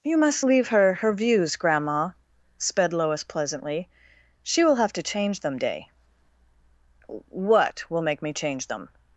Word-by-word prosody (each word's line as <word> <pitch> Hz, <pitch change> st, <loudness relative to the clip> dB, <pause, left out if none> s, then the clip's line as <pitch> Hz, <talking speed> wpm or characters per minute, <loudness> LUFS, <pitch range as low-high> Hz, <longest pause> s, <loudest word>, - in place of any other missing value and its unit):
"You 315 Hz, +2 st, 0 dB
must 300 Hz, -3 st, +3 dB
leave 260 Hz, -2 st, +4 dB
her 195 Hz, -4 st, +5 dB
her 220 Hz, +4 st, 0 dB
views, 205 Hz, -7 st, +1 dB
grandma," 150 Hz, 0 st, 0 dB, 0.5 s
sped 175 Hz, -, 0 dB
Lois 155 Hz, -2 st, -1 dB
pleasantly. 150 Hz, +2 st, -5 dB, 0.5 s
"She 335 Hz, -, +3 dB
will 300 Hz, -3 st, +6 dB
have 220 Hz, -4 st, 0 dB
to 175 Hz, -, -5 dB
change 205 Hz, -2 st, -3 dB
them, 135 Hz, -3 st, -4 dB
day." -, -, -5 dB, 1.2 s
"What 205 Hz, +3 st, 0 dB
will 165 Hz, 0 st, -2 dB
make 150 Hz, -2 st, -2 dB
me 150 Hz, -1 st, -5 dB
change 145 Hz, -4 st, -5 dB
them?" -, -, -9 dB
180 Hz, 150 wpm, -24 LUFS, 155-220 Hz, 1.2 s, will